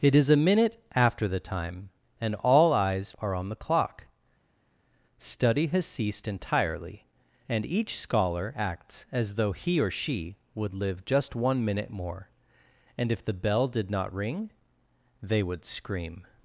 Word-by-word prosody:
It 140 0 +6
is 145 0 +7
a 150 - +9
minute 210 +8 +5 0.2
after 120 -3 +4
the 95 -1 -2
time, 90 +2 -7 0.3
and 110 -2 -2
all 140 +9 +6
eyes 95 -2 0
are 100 -3 -2
on 90 +1 -5
the 110 - -6
clock, - - -1 1.1
study 120 - +2
has 185 0 +2
ceased 105 -1 -1
entirely, 100 -4 -2 0.4
and 110 -2 0
each 215 +5 -1
scholar 95 -2 0
acts 100 -6 -4
as 115 -5 -1
though 105 -3 +1
he 175 - 0
or - - +2
she 100 - -3 0.2
would 105 -3 -5
live 95 -1 -4
just 135 +1 +1
one 125 0 +1
minute 105 0 -2
more, 95 -1 -9 0.7
and 120 -1 0
if 105 - -4
the 110 - -1
bell 105 +7 +1
did 110 -5 -3
not 95 -2 -2
ring, 145 - -4 0.7
they 105 +1 +1
would 90 -4 -5
scream. 90 -1 -4
105 Hz, 155 wpm, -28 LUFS, 95-130 Hz, 1.1 s, a